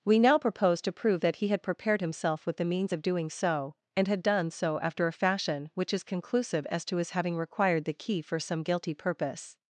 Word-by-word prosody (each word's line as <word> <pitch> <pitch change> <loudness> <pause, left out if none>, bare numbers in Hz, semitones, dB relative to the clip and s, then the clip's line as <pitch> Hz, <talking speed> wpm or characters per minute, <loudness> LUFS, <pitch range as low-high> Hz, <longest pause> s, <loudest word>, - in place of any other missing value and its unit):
We 215 +1 +6
now 255 +7 +8
propose 195 - +2
to 195 - -2
prove 200 -5 +2
that 170 -1 +2
he 205 - -1
had 200 -3 +1
prepared 210 +3 0
himself 160 -2 -2
with 170 - -2
the 175 -1 -1
means 185 +1 0
of 160 -3 -3
doing 175 -3 0
so, 155 -5 -1 0.2
and 195 0 +4
had 200 -3 0
done 200 -5 +3
so 165 -2 -2
after 165 +1 0
a - - -5
fashion 170 -5 0
which 185 +2 -2
is 190 -2 -1
conclusive 185 - -1
as 170 -1 -3
to 180 - -2
his 170 -1 -1
having 175 -2 -1
required 165 0 +1
the 155 - -3
key 185 +3 -3
for 160 +1 -4
some 160 +1 -3
guilty 175 -1 -1
purpose. 155 -5 -5
175 Hz, 225 wpm, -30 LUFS, 165-195 Hz, 0.2 s, now